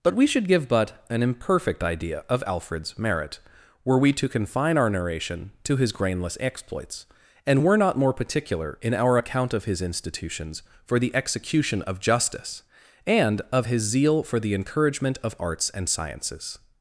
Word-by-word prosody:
But 175 - +3
we 265 +3 +7
should 275 - +2
give 180 -7 +4
but 110 -2 +1
an 115 0 -1
imperfect 125 - 0
idea 85 -1 -3
of 125 +1 0
Alfred's 85 -3 -5
merit, - - -2 0.4
were 130 0 +4
we 140 +1 +6
to 135 -1 -1
confine 130 +7 0
our 120 -6 +5
narration 90 -1 -4
to 145 - +1
his 130 -5 +2
grainless 90 -3 -3
exploits, 130 -1 -7 0.4
and 140 0 +5
were 195 +5 +6
not 190 -9 +3
more 135 -1 +4
particular 100 - -4
in 115 - -1
our 125 0 +4
account 125 +1 0
of 105 -3 -2
his 95 -3 -2
institutions 85 -1 -6 0.2
for 120 - +2
the 125 0 -1
execution 135 -3 0
of 95 +1 -6
justice, 120 +3 0 0.4
and 105 -2 +3
of 130 -2 +2
his 120 -1 0
zeal 145 +8 +3
for 120 - -1
the 105 -2 -1
encouragement 135 +5 0
of 115 -1 -4
arts 85 -1 -1
and 90 -4 -5
sciences. - - -3
120 Hz, 170 wpm, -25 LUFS, 95-135 Hz, 0.4 s, we